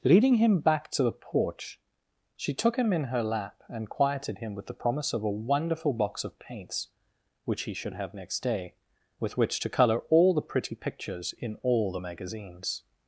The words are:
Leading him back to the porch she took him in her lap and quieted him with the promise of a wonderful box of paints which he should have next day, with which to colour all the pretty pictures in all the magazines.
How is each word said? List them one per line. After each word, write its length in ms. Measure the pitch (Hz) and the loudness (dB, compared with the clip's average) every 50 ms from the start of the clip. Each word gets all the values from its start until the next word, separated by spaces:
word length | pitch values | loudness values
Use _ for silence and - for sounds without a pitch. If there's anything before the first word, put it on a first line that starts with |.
| - | 8
Leading 320 | 127 156 208 226 269 254 | 8 8 8 8 6 6
him 240 | 220 226 226 202 160 | 6 6 4 4 4
back 300 | - 160 156 - - - | 4 2 2 2 -2 -6
to 120 | - - 135 | -2 2 2
the 80 | 117 | 2
porch 680 | - _ - - - 139 101 87 - - - - - _ _ _ _ _ _ _ _ _ _ _ _ | 0 _ -14 -2 0 0 0 0 -2 -8 -14 -14 -14 _ _ _ _ _ _ _ _ _ _ _ _
she 200 | - - - 135 | -6 -6 -4 -4
took 200 | - - 226 220 | 0 0 0 0
him 160 | - 240 220 | 2 0 2
in 140 | 185 160 143 | 2 0 0
her 160 | 117 127 123 | 0 0 0
lap 400 | 113 110 113 110 98 98 _ _ - - | 0 0 0 -2 -4 -6 _ _ -16 -10
and 180 | 127 113 113 | -6 -6 -6
quieted 520 | - - - 139 139 143 135 - - 104 - | -8 0 2 2 2 2 -4 -6 -8 -6 -6
him 160 | 117 107 101 | -6 -6 -6
with 100 | 98 - | -8 -8
the 80 | - 120 | -10 -12
promise 400 | _ - 123 123 151 147 - - | _ -2 -2 -2 -2 -4 -4 -4
of 100 | 110 104 | -2 -2
a 60 | 107 | -2
wonderful 640 | 101 107 110 120 139 143 160 165 165 - - 151 123 | -2 -2 0 0 0 0 0 -2 -4 -2 -2 -2 0
box 300 | 113 107 101 - - - | 0 -2 -2 -2 -8 -10
of 160 | 98 _ _ | -10 _ _
paints 480 | - - 123 107 92 - - - - _ _ _ _ _ _ _ _ _ _ _ _ | -16 -12 -12 -12 -10 -10 -10 -10 -10 _ _ _ _ _ _ _ _ _ _ _ _
which 180 | - 107 - - | -4 -4 -4 -4
he 100 | - 95 | -8 -8
should 200 | - - 107 92 | -6 -8 -8 -6
have 200 | 98 98 95 101 | -6 -6 -6 -6
next 260 | 101 92 - - - | -12 -10 -8 -8 -4
day, 340 | - 127 113 98 90 90 _ _ _ _ _ _ _ _ _ _ | -2 -2 -2 -2 -4 -8 _ _ _ _ _ _ _ _ _ _
with 180 | 117 107 - | -6 -4 2
which 220 | - 117 - - - | 0 0 0 0 -4
to 100 | - 107 | -4 -2
colour 300 | - - 127 113 110 117 - - | 2 4 4 4 4 0 2 4
all 240 | 160 165 175 185 175 | 4 6 6 6 4
the 80 | 156 | 2
pretty 320 | - - - 131 - - 117 | -2 0 -4 -4 -2 -2 -10
pictures 600 | _ - 143 - - - - 92 87 87 - - | _ -6 -8 -6 -6 -8 -8 -8 -6 -8 -10 -8
in 180 | _ 123 113 107 - | _ -8 -8 -8 -4
all 300 | - 127 123 113 107 95 | 0 0 2 2 2 0
the 80 | 87 | -2
magazines. 840 | 90 90 90 87 - 98 92 113 107 104 92 87 90 92 - - - _ _ _ _ _ | -4 -6 -6 -8 -8 -8 -8 -8 -8 -10 -12 -12 -8 -8 -8 -8 -8 _ _ _ _ _